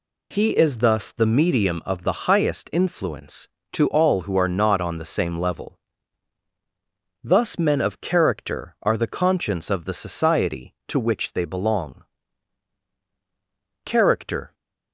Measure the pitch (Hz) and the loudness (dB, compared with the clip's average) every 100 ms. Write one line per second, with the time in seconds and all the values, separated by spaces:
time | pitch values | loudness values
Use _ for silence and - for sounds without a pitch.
0 | _ _ _ 196 220 - 160 117 113 110 | _ _ _ 0 2 4 2 4 2 2
1 | - - 110 120 170 135 95 82 - 92 | -2 0 2 4 4 2 2 0 -4 -2
2 | 92 85 - 202 113 82 - 175 185 - | -2 -2 0 2 2 -4 -4 0 0 -2
3 | 92 71 71 - - _ _ - - 151 | -6 -6 -10 -12 -12 _ _ 0 2 4
4 | 160 98 85 95 92 90 107 95 87 82 | 2 2 2 2 2 2 2 2 0 -4
5 | 80 - 85 85 90 85 - _ _ _ | -4 -2 -2 0 -2 -4 -10 _ _ _
6 | _ _ _ _ _ _ _ _ _ _ | _ _ _ _ _ _ _ _ _ _
7 | _ _ 117 190 233 - 160 147 104 - | _ _ 2 2 2 0 0 2 -2 -4
8 | - 175 156 107 - 71 80 _ 104 110 | -2 2 2 0 -6 -8 -8 _ -2 0
9 | 113 - 180 185 - 87 - 95 87 90 | -2 0 0 0 -2 -4 -2 -4 -4 -8
10 | - - 160 151 90 69 64 _ - 139 | -6 -2 0 2 0 -4 -12 _ -4 -2
11 | 113 107 - - 85 92 107 104 76 65 | 0 -2 -4 -4 -4 -2 0 -2 -4 -12
12 | _ _ _ _ _ _ _ _ _ _ | _ _ _ _ _ _ _ _ _ _
13 | _ _ _ _ _ _ _ _ - 233 | _ _ _ _ _ _ _ _ -4 2
14 | 190 120 - 76 69 _ _ _ _ | 2 2 -2 -8 -8 _ _ _ _